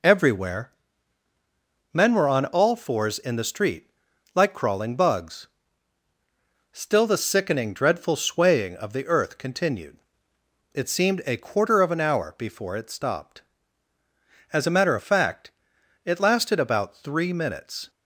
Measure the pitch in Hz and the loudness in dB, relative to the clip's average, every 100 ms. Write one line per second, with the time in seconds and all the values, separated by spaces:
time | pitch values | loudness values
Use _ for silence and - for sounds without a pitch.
0 | 180 196 151 98 92 92 120 _ _ _ | 6 6 4 2 -4 -8 -10 _ _ _
1 | _ _ _ _ _ _ _ _ _ 160 | _ _ _ _ _ _ _ _ _ 2
2 | 220 226 143 135 135 175 214 233 - 113 | 4 4 4 2 2 2 2 2 -2 -2
3 | 107 104 131 117 110 - 196 82 _ _ | -2 -4 -6 -4 -6 -2 -4 -4 _ _
4 | _ _ _ 180 202 - 117 98 110 127 | _ _ _ 0 2 2 -2 -2 -4 0
5 | 180 98 82 - - _ _ _ _ _ | 2 2 -6 -18 -20 _ _ _ _ _
6 | _ _ _ _ _ _ _ - - 208 | _ _ _ _ _ _ _ -18 0 2
7 | 226 196 - 196 190 147 110 95 143 175 | 4 0 2 0 2 -2 -2 0 2 2
8 | - 151 - - 180 147 92 87 104 123 | -2 -2 -2 2 4 4 0 -8 -8 -8
9 | 139 165 98 - 131 127 170 107 76 - | -2 -2 -2 -8 -12 -4 -4 -4 -8 -20
10 | _ _ _ _ _ _ _ - 127 - | _ _ _ _ _ _ _ -8 -6 -2
11 | 185 190 - 117 - 208 214 214 175 165 | 0 -2 -4 -6 -4 -2 2 2 2 0
12 | 156 131 80 - 110 - 104 104 110 - | 0 -2 -4 -10 -12 -10 -8 -8 -8 -8
13 | 135 85 - - _ _ _ _ _ _ | -6 -6 -10 -20 _ _ _ _ _ _
14 | _ _ _ _ _ 156 165 180 190 113 | _ _ _ _ _ -2 2 2 2 0
15 | - 196 117 - - _ _ _ _ _ | 0 2 2 -4 -20 _ _ _ _ _
16 | - 175 196 233 - 190 123 107 98 _ | -6 0 2 2 0 -2 0 0 -2 _
17 | 143 151 175 175 151 80 - - - _ | -6 -4 -4 -4 -6 -6 -12 -16 -16 _